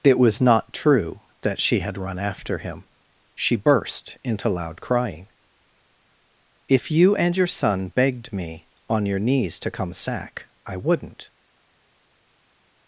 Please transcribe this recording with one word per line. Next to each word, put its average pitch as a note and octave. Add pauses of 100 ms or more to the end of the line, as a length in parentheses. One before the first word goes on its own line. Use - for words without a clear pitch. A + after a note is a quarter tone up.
It C3+
was A#2+
not A#2+
true G2+ (200)
that G2+
she -
had F#2+
run F#2+
after G2
him. E2+ (500)
She -
burst -
into A#2
loud E2+
crying. G#2 (1400)
'If C3
you F3
and F3
your F#3
son F#2+
begged B2+
me E2+ (200)
on G#2+
your G2
knees A2+
to -
come F2+
sack, F2+ (200)
I F#2
wouldn't.' C#3 (1600)